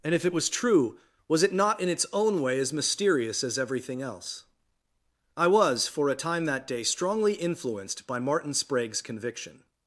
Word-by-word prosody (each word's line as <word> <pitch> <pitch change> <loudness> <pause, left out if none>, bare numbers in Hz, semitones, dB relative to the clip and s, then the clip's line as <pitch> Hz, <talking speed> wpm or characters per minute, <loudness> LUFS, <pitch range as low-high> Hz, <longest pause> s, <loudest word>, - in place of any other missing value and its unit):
And 155 +3 +1
if 170 +1 -1
it 180 - +2
was 160 -3 +1
true, 220 - +2 0.3
was 160 +3 +3
it 200 0 +5
not 205 +4 +2
in 180 - -1
its 170 - +1
own 205 -4 +1
way 130 0 0
as 135 +2 -1
mysterious 140 - +1
as 130 0 -2
everything 130 0 -4
else? 130 -5 -9 0.9
I 170 +2 +3
was, 190 - +5
for 145 -2 -1
a 135 - 0
time 165 0 -2
that 135 -3 -3
day, 120 -4 -5
strongly 200 - +1
influenced 130 - -5
by 125 -1 -4
Martin 145 +2 -2
Sprague's 120 -5 -1
conviction. 120 0 -10
145 Hz, 185 wpm, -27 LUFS, 125-175 Hz, 0.9 s, it